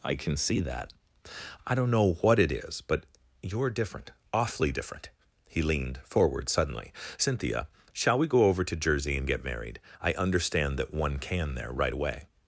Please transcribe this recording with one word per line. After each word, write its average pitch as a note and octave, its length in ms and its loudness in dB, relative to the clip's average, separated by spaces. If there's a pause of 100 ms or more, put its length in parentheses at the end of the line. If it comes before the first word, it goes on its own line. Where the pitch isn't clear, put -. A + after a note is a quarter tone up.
"I C#2 120 0
can C#2+ 200 -2
see - 260 0
that. B1+ 300 -6 (760)
I B2+ 80 0
don't B2 160 2
know G#2+ 240 6
what A2+ 240 6
it D#2+ 120 6
is, - 300 -6
but - 240 -2 (380)
you're A2+ 260 -2
different, A2 420 -6 (220)
awfully A#2 380 0
different." - 380 -8 (380)
He - 140 -2
leaned C#2 420 0
forward D2+ 460 2
suddenly. B1+ 420 -2 (260)
"Cynthia, B1 500 -2 (260)
shall B2 240 2
we D#3 80 4
go B2 200 6
over F#2 180 4
to - 120 -2
Jersey D2 420 0
and C2+ 100 -2
get C2 160 -2
married? A#1 360 -8 (220)
I E2+ 120 0
understand E2+ 640 0
that - 140 -4
one D2 260 0
can D#2 360 -4
there A#1 160 -8
right B1+ 220 0
away. - 380 -4 (180)